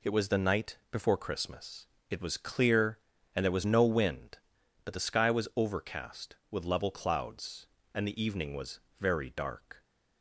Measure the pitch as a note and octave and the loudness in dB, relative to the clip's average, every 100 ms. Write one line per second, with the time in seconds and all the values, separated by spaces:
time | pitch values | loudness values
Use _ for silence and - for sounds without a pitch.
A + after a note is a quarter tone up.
0 | A2 G#2+ G2+ G2 F#2+ G#2 - - _ A2 | 2 0 2 2 4 2 -2 -14 _ -2
1 | - G2 - D2+ - C2+ - - - _ | 2 0 -2 -6 -6 -8 -16 -16 -20 _
2 | _ F#2 F2 - - - B2 A2+ A2 A2+ | _ -6 -6 -6 -6 2 6 6 2 -4
3 | _ _ _ F#2+ F#2+ F#2 G2+ A2+ A#2+ A2+ | _ _ _ 0 2 2 4 6 6 6
4 | G#2 B1+ B1 - _ _ _ _ - F#2+ | 2 -2 -14 -20 _ _ _ _ -10 -6
5 | - A2+ A2+ A#2 A2 - A2 F#2+ - D2+ | -2 2 2 2 0 0 0 -2 -6 -10
6 | A#1+ - - - _ G2+ E2+ F2 G2 - | -10 -14 -18 -20 _ -6 0 0 0 -2
7 | - D#2+ A#1+ A1+ - - - _ _ - | -2 -2 -2 -10 -14 -14 -20 _ _ -4
8 | G#2 A2+ A2 G2 D2 C#2+ C2+ - _ _ | -4 -2 -4 -2 -4 -6 -8 -12 _ _
9 | F#2+ E2 C2 - C#2+ A#1 _ - _ _ | 0 0 -2 -6 -6 -6 _ -20 _ _
10 | _ _ | _ _